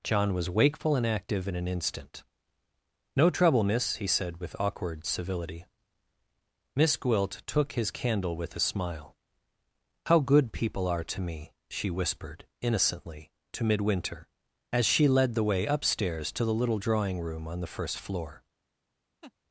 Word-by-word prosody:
John 100 -2 +1
was 90 -1 -2
wakeful 145 - +3
and 125 -3 +1
active 105 -3 -2
in 95 - -3
an 90 0 -3
instant. 90 -2 -4 0.9
"No 160 +6 +7
trouble, 165 -11 +4
miss," 110 +5 +1
he 100 - -5
said, 90 -2 +1
with 85 -1 -9
awkward 90 -5 -4
civility. 85 -2 -4 1.1
Miss 150 +2 +4
Gwilt 110 -7 -1
took 150 -1 0
his 115 -5 -1
candle 95 -9 -2
with 85 0 -7
a 85 - -3
smile. 85 -7 -2 0.9
"How 170 0 +7
good 140 -3 +4
people 100 -5 -2
are 85 -2 -1
to - - -5
me!" 80 -4 -7 0.2
she 100 - -3
whispered, 90 0 -4 0.2
innocently, 90 -9 0 0.2
to 115 - -3
Midwinter, 105 -4 -1 0.4
as 120 -1 +3
she 150 +4 +5
led 130 -2 +4
the 110 -1 +1
way 100 -3 +1
upstairs 95 - 0
to 120 - -1
the 110 - +1
little 115 -1 0
drawing 100 -3 0
room 80 -1 -6
on 85 +2 -6
the 90 - -7
first - - -4
floor. 85 -5 -7
100 Hz, 155 wpm, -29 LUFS, 85-120 Hz, 1.1 s, No